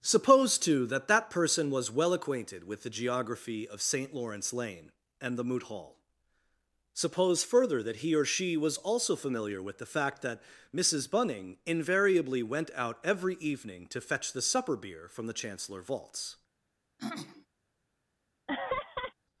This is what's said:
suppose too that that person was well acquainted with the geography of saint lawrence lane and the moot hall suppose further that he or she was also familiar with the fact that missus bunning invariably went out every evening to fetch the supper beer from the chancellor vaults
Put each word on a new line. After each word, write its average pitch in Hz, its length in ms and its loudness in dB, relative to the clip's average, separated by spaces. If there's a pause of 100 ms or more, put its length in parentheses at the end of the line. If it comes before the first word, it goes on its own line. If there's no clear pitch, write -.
suppose 262 540 8
too 139 300 2
that 131 200 -2
that 214 220 4
person 160 400 2
was 127 220 -2
well 156 200 2
acquainted 127 520 -4
with 101 180 -8
the 123 80 -8
geography 117 760 -4
of 104 160 -8
saint 135 320 -2
lawrence 110 360 -6
lane 101 400 -6 (300)
and 123 160 -2
the 120 60 -2
moot 123 200 -2
hall 87 380 -12 (920)
suppose 175 500 2
further 220 400 4
that 110 140 -4
he 156 180 2
or 147 80 6
she 175 320 0
was 151 220 0
also 220 360 0
familiar 107 480 -2
with 98 140 -6
the 120 100 -12
fact 139 360 -2
that 120 200 -6 (300)
missus 156 340 2
bunning 127 600 -2
invariably 165 760 2
went 143 320 -2
out 120 300 -4
every 185 320 0
evening 113 520 -6
to - 120 -6
fetch - 320 -4
the 127 100 -4
supper 254 360 0
beer 87 320 -12
from 113 160 -8
the 113 80 -6
chancellor 98 480 -8
vaults - 560 -8 (3000)